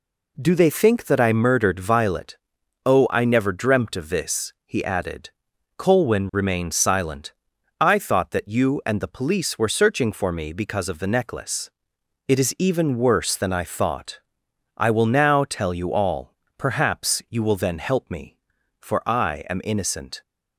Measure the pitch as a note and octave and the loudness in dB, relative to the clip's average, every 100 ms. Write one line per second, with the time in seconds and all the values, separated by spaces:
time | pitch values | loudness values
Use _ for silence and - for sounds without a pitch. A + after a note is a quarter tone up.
0 | _ _ _ - C3 F3 E3 - G#3+ A#3 | _ _ _ -2 0 4 4 6 2 2
1 | - C3 A#2 A2+ A#2+ B2+ G#2 F2+ F#2 A#2 | 0 2 4 4 2 4 2 0 0 2
2 | G#2+ D#2 - - _ _ _ _ C3 C3+ | 2 -2 -8 -20 _ _ _ _ 4 4
3 | B2 A2+ A#2+ A#2 G2+ F2+ B2 C3 A2+ F#2+ | 4 2 2 2 2 -2 2 2 2 -8
4 | D#2 F2 C#2+ - - _ _ - D#2 F#2 | -4 -4 -4 -6 -8 _ _ -6 -2 -4
5 | E2 C#2+ - _ _ _ _ - F#3 F#3+ | -4 -12 -16 _ _ _ _ -4 2 4
6 | C#3+ G#2 G2 G2+ G2 F2+ E2+ - - F#2+ | 4 0 0 0 0 -2 -2 -2 0 0
7 | E2 D2 - _ _ _ _ _ D#3+ G#3 | -2 -8 -14 _ _ _ _ _ 2 2
8 | - G2 E2+ G2 G2+ A2+ C3 C#3+ - G#2 | 2 0 2 -4 -2 0 0 0 -2 -4
9 | - - C3 G3+ - - A2 - G#3+ - | -4 -6 -2 -2 -4 -2 -2 2 0 2
10 | A#2 - F#2+ E2+ D#2 F2 G#2+ G#2 F2+ D#2+ | -2 -2 -4 -2 -6 -6 -6 -4 -6 -6
11 | F#2+ A#2+ A#2 C#2+ - - - _ _ _ | -2 -2 -2 -12 -8 -8 -10 _ _ _
12 | _ _ - C3 C3 - F#3+ F3 D#3+ A#2+ | _ _ 0 2 0 0 0 2 0 2
13 | B2 G2 - - G2 F2+ F2 - F#2+ C2+ | 2 2 0 -4 -2 -2 -6 -2 -2 -2
14 | - - _ _ _ _ _ - A2 A2 | -12 -20 _ _ _ _ _ -2 0 2
15 | A2+ C3+ D3 C#3+ C#3 - F#2+ F2 F2 - | 2 2 2 2 0 -4 -4 -2 -2 -2
16 | G2 D2 B1+ _ _ _ C3+ A2+ C3+ F#2 | -2 -4 -10 _ _ _ -4 -2 -2 -2
17 | - - - A#2 G#2+ G2 F#2+ E2+ - C3 | -4 -4 -4 -2 0 0 0 -4 -2 -2
18 | _ E2 C2+ _ _ _ _ _ - G#2+ | _ -12 -12 _ _ _ _ _ -4 -2
19 | - A#2+ F#2+ D2+ - F#2 - G#2+ F2+ - | 0 0 -2 -4 -8 -6 -4 -4 -4 -8
20 | C2 - _ _ _ | -10 -16 _ _ _